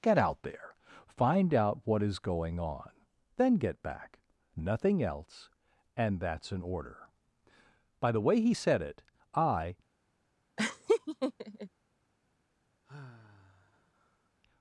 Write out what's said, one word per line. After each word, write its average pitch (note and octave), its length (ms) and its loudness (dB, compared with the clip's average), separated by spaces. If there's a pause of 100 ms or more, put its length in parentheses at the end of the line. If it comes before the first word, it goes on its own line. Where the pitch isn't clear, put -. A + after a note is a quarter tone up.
Get G#3+ 160 4
out F#2+ 240 2
there. - 320 -12 (340)
Find E3 460 2
out G#2+ 320 2
what G#2+ 160 2
is G#2 160 0
going E2+ 420 -2
on. D#2 320 -6 (440)
Then B3+ 200 4
get A2 280 -2
back. - 360 -10 (360)
Nothing A2+ 460 0
else D2+ 480 -6 (480)
and G#2+ 220 0
that's E2 320 -6
an F#2 100 -4
order." E2+ 480 -8 (920)
By A#2+ 120 2
the A2+ 100 2
way F#3+ 200 4
he A3+ 140 4
said C3 260 2
it, - 220 -10 (320)
I F#2 400 0 (4000)